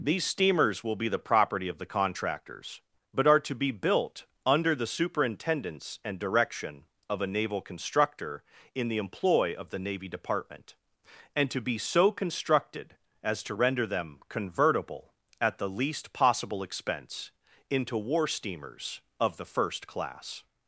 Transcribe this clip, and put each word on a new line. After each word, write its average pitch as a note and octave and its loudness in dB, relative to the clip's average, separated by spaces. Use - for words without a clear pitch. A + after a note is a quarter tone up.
These D#3+ 0
steamers E3+ 2
will A2 0
be A2 0
the F#2+ 0
property G2+ 4
of E2 -4
the F2+ -6
contractors, F2+ -2
but C3+ 4
are D3+ 8
to D3 -8
be C3+ -2
built A#2+ 0
"under D#3+ 4
the A#2+ 0
superintendence B2+ -2
and G2+ -4
direction F#2+ 0
of G2+ -2
a G2 0
naval G#2 0
constructor E2+ -2
in B2 -2
the A2+ 0
employ G#2 2
of F#2 -8
the G2+ -6
Navy F#2+ -4
Department, - -6
and C#3 0
to C3 -2
be A2+ -2
so F3+ 4
constructed - -2
as G#2+ -2
to - -6
render B2 2
them F2 -4
convertible G2+ 0
at A2+ 0
the G2+ -2
least C3 -6
possible G#2+ 2
expense - -8
into C3 -2
war B2 0
steamers D2 -8
of G#2+ 2
the F2+ -10
first - -2
class." - -8